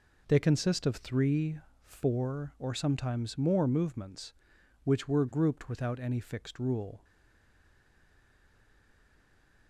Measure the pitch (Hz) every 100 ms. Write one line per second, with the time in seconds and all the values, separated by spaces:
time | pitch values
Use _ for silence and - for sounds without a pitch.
0 | _ _ - 147 - 147 185 180 139 -
1 | - 127 135 151 156 156 - _ - -
2 | 139 123 127 143 143 - 131 123 151 135
3 | 131 120 117 - 147 190 139 139 170 117
4 | 95 92 - _ _ _ _ _ - 135
5 | - 147 127 147 160 139 - 120 123 123
6 | 123 123 - 117 - - 127 120 101 110
7 | _ _ _ _ _ _ _ _ _ _
8 | _ _ _ _ _ _ _ _ _ _
9 | _ _ _ _ _ _